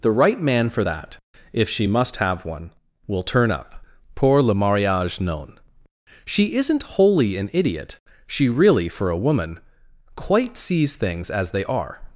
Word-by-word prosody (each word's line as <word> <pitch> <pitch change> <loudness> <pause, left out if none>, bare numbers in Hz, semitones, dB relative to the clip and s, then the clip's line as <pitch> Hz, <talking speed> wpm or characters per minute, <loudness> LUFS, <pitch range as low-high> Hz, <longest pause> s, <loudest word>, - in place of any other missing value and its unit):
The 110 - +2
right 200 - +3
man 120 -7 +1
for 115 -2 -2
that, 80 -4 -7 0.3
if 110 -2 0
she 105 - -1
must 125 +5 +1
have 90 -2 -2
one, 80 +1 -11 0.4
will 95 -3 -4
turn 120 +3 +2
up. - - -9 0.3
'Pour 135 +1 +4
le 115 -6 +2
mariage, 100 -3 0
non.' 80 -7 -7 0.7
She 205 +3 0
isn't 280 +2 +1
wholly 175 - +3
an 100 +1 -5
idiot; 185 +2 -3 0.3
she 140 -3 +1
really, 140 - +4
for 95 +1 -4
a 85 - -2
woman, 100 - -1 0.6
quite 230 +5 0
sees 150 -5 +3
things 90 -8 -5
as 95 -5 -3
they 100 0 -2
are." - - -5
110 Hz, 165 wpm, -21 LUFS, 95-145 Hz, 0.7 s, Pour